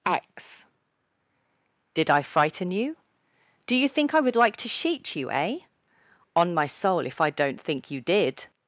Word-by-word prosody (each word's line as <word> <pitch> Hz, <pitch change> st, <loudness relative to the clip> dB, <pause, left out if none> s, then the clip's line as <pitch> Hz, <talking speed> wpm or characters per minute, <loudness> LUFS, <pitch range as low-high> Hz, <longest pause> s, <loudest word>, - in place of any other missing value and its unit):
X. -, -, -4 dB, 1.3 s
Did 160 Hz, -1 st, +1 dB
I 145 Hz, 0 st, +5 dB
frighten 155 Hz, +6 st, 0 dB
you? 245 Hz, -, -3 dB, 0.7 s
Do 245 Hz, -, +1 dB
you 270 Hz, +3 st, +5 dB
think 290 Hz, +2 st, 0 dB
I 315 Hz, -, +6 dB
would 250 Hz, -4 st, +1 dB
like 235 Hz, -1 st, +5 dB
to 235 Hz, -, -4 dB
sheet 330 Hz, +1 st, 0 dB
you, -, -, -6 dB
eh? 320 Hz, -, -1 dB, 0.8 s
On 170 Hz, +1 st, +3 dB
my 155 Hz, -2 st, +1 dB
soul, 180 Hz, +3 st, 0 dB
if 130 Hz, +6 st, -10 dB
I 155 Hz, -1 st, +4 dB
don't 140 Hz, -2 st, -2 dB
think 150 Hz, -2 st, -6 dB
you 140 Hz, -2 st, -7 dB
did! 170 Hz, -3 st, 0 dB
185 Hz, 165 wpm, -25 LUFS, 150-255 Hz, 1.3 s, I